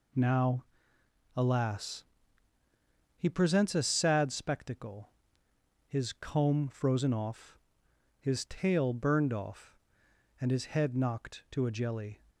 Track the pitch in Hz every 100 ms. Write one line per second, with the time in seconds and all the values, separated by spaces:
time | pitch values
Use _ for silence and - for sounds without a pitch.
0 | _ 131 123 131 127 127 - _ _ _
1 | _ _ _ - 123 123 113 104 - -
2 | _ _ _ _ _ _ _ _ _ _
3 | _ _ 175 180 175 190 208 175 127 -
4 | 165 151 143 - - 143 - 127 110 101
5 | 101 _ _ _ _ _ _ _ _ 139
6 | 120 - - 156 147 147 139 - 139 131
7 | 135 113 107 113 - - _ _ _ _
8 | _ _ 135 127 - - 190 180 131 120
9 | 143 151 147 110 98 - - _ _ _
10 | _ _ _ _ 127 127 - 156 151 123
11 | 127 117 - - _ - 123 113 120 113
12 | 104 104 _ _